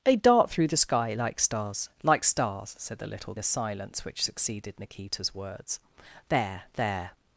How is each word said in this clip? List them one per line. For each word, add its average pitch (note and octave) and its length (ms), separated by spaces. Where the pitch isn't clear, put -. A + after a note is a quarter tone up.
They C4 120
dart A#3+ 340
through D#3+ 200
the D#3 80
sky A#2 360
like A2+ 260
stars, G#2 500
like D#3 240
stars!" G2+ 540
said - 220
the G#2+ 80
little - 280
the G#2+ 80
silence G#2 600
which - 200
succeeded - 540
Nikita's G2 560
words." F#2+ 460
There, G2 340
there G2 360